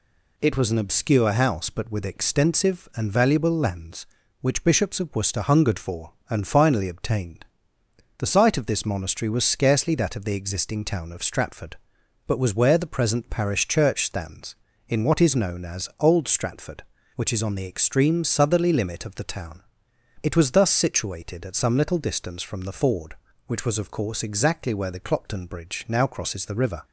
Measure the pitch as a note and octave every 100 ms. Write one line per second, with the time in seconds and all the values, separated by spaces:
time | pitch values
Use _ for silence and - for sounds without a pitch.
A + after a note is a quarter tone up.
0 | _ _ _ _ - C3+ A#2 A2+ G2 -
1 | - C3+ A2 G#2 B2+ E2+ - - A2 G#2+
2 | F#2+ - - - D#3 D#3+ F#3+ F3+ - -
3 | A2 G#2+ B2+ D3+ E3 E3 B2 F2 E2 F2
4 | - _ _ _ B2+ - F3 - G3+ -
5 | F3 A2+ - A2+ G2+ D3+ C#3 G2+ - E2+
6 | D#2+ _ _ A2 F#2 C#3 D#3 A#2 F#2+ E2+
7 | - G#2+ F2 D#2+ - _ _ _ _ _
8 | _ _ - F#3+ A3 F3 A#2 G#2+ G#2+ G2+
9 | F#2+ - A2 A#2 - - C3 C#3+ - D3
10 | G2 A2 G#2 G2+ G2 G2 - G#2+ G#2 F#2
11 | E2 E2+ - - A2+ - - - _ _
12 | _ _ - B2 B2+ G2 B2 E3 E3+ -
13 | A#2 A#2+ - - G#2 G2+ - D#3 D3 -
14 | - F#2+ D#2+ - - - _ _ _ A2+
15 | A#2 D#3 E3+ C3 F#2 F2 F2 F2+ - _
16 | D3+ F3 C#3+ - F#2 - - D2 - _
17 | _ - A2+ A2 G#2+ G2 F#2 - - C3+
18 | D3 E3+ E3 - D3 E3+ F3 D3+ F#2 F2
19 | G2+ - G2 G2+ E2 D#2+ _ _ _ _
20 | _ - D#3 E3 C#3+ F#3+ F#3+ - D#3+ -
21 | G2+ E2+ E2 F2 F#2+ - A#2+ B2 D3+ F3
22 | G#2+ - F2+ F2 - F#2+ F#2 - C#3 F#2+
23 | D#2+ - _ _ - A#2 B2 G#2+ G2 -
24 | G#2+ A2+ A2+ G2+ D3+ E3+ B2+ G2+ F#2+ F2+
25 | - D#3 - G2+ F2 F2 E2 - - A#2
26 | C3 - E2+ F#2+ - G2+ B2+ E2 -